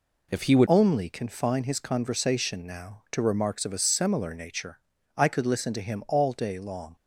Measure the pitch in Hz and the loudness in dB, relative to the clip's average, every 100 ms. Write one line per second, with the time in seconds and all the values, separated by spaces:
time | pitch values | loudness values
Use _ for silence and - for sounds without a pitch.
0 | _ _ _ 95 - 131 123 175 220 135 | _ _ _ -4 4 6 8 8 6 4
1 | 87 - 120 - 120 131 123 139 - 123 | -2 -6 -10 -2 -2 -2 -2 -6 -4 -4
2 | 123 117 131 127 - 92 87 90 92 104 | -2 -2 0 0 -2 -6 -10 -12 -14 -18
3 | _ - 113 104 104 - 104 95 - - | _ 0 2 2 0 -2 -6 -2 -2 0
4 | 185 175 87 82 85 - 90 - _ _ | 0 0 -2 -8 -10 -10 -10 -16 _ _
5 | _ - 143 - 123 123 131 113 101 101 | _ 2 2 2 0 0 -2 -6 -4 -8
6 | - 147 143 120 110 92 101 92 80 85 | 0 2 2 -2 -6 -6 -8 -10 -12 -18